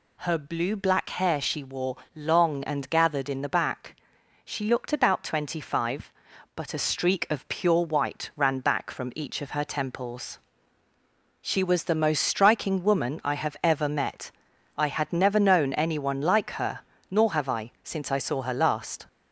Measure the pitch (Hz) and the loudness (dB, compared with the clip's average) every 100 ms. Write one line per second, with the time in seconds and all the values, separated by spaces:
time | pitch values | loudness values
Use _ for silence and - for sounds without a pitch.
0 | _ _ - 165 143 165 180 208 190 185 | _ _ -2 -2 -2 -4 -2 0 2 2
1 | - - 185 147 - 151 135 135 131 131 | 0 0 2 2 -2 -6 -6 -4 -4 -4
2 | - 156 151 170 165 143 - 143 135 165 | -12 -6 2 4 4 0 -4 -4 0 2
3 | 165 147 135 135 143 143 135 - - - | 2 2 -4 -4 0 0 0 -4 -12 -20
4 | _ _ _ _ - - 214 233 - 294 | _ _ _ _ -12 -6 0 0 0 2
5 | 226 - - 156 147 160 - 135 117 143 | 2 2 -2 -4 -4 -8 -2 -2 -2 -4
6 | - _ _ - - - 156 143 - - | -10 _ _ -20 -14 -10 -8 -6 -4 0
7 | 175 190 - 147 - - 175 170 165 151 | 0 0 -2 -6 -6 -2 2 2 2 -2
8 | 120 - - - 139 131 139 113 - - | -2 -6 -14 0 2 2 0 0 -4 -6
9 | 127 - 151 - 143 147 147 - 135 - | -6 -6 -8 -6 -4 -4 -2 -2 -4 -4
10 | 123 120 - - _ _ _ _ _ _ | -8 -8 -12 -16 _ _ _ _ _ _
11 | _ _ _ _ - 196 185 175 - 160 | _ _ _ _ -4 -2 2 0 2 2
12 | 156 156 - - 202 226 190 190 180 196 | 2 2 -2 6 6 6 0 0 2 2
13 | 123 151 143 143 147 - 165 147 151 147 | 0 -2 -4 -2 -4 0 0 2 0 0
14 | 123 - - _ _ _ _ - 151 143 | -2 -4 -18 _ _ _ _ -4 -2 -2
15 | 151 170 196 208 196 185 135 - 165 151 | -2 2 4 4 6 6 4 0 0 0
16 | 139 139 151 214 - - 117 123 _ _ | -2 0 2 2 0 -4 -4 -4 _ _
17 | _ 196 220 160 135 117 113 _ - 156 | _ 2 2 2 0 -4 -4 _ -8 -8
18 | - 139 - 139 123 123 156 113 - - | -2 -2 0 -2 -2 2 2 0 -4 -14
19 | - _ _ | -16 _ _